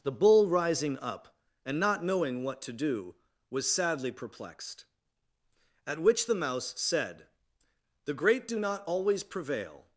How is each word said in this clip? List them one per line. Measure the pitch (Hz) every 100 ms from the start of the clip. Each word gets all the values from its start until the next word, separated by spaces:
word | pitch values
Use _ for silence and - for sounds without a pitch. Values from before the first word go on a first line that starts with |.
The | 139
Bull | 120 202 214 202
rising | 175 170 147 147 135
up, | 123 95 - _ _ _
and | 127 147
not | 202 202
knowing | 175 190 147 123
what | 131 127
to | -
do, | 117 147 113 90 - _ _ _
was | 131 123
sadly | 190 175 147 127
perplexed. | - 113 - 95 - - - - _ _ _ _ _ _ _ _ _
At | - 151
which | 185 226 -
the |
Mouse | 208 143 127 - -
said, | - 160 107 82 - _ _ _ _ _ _ _ -
"The |
great | 143 175 254 -
do | 226
not | 202 202
always | 165 180 196 196
prevail. | - 190 139 123 87 71 -